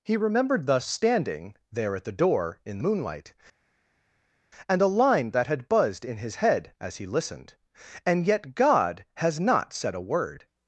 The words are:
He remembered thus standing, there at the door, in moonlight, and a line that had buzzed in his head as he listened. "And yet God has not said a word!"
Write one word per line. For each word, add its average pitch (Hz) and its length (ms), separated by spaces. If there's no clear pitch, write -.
He 220 140
remembered 220 480
thus 131 220
standing, 101 680
there 104 240
at 95 100
the 110 60
door, 101 540
in 101 140
moonlight, 127 540
and 185 100
a 190 140
line 208 380
that 123 160
had 131 200
buzzed 135 380
in 117 120
his 110 180
head 147 440
as - 180
he 101 100
listened. 98 480
"And 175 220
yet 202 260
God 104 500
has 160 240
not 190 340
said 98 220
a 90 120
word!" 113 380